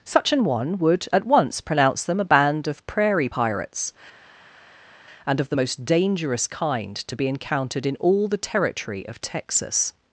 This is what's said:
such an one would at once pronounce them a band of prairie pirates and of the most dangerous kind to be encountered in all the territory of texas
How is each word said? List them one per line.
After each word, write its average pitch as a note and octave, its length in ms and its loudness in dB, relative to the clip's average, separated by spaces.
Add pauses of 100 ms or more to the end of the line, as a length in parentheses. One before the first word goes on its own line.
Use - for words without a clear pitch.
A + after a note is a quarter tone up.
such - 300 2
an C4+ 120 2
one C#3+ 340 0
would E3+ 340 2
at - 140 2
once A#3 340 4
pronounce C#3 420 2
them F3 160 -2
a G3+ 60 -2
band D3 420 4
of D3 200 -6
prairie G3+ 420 0
pirates A2+ 680 -2 (1300)
and C#3 160 0
of C#3 80 -4
the D3+ 60 0
most C3 300 -2
dangerous E3 640 0
kind A2+ 500 -4
to - 200 -10
be C3+ 120 -2
encountered C3+ 600 -2
in C#3 80 -2
all G3+ 320 2
the G3+ 100 -2
territory A2+ 680 -4
of - 120 -12
texas - 760 -4 (160)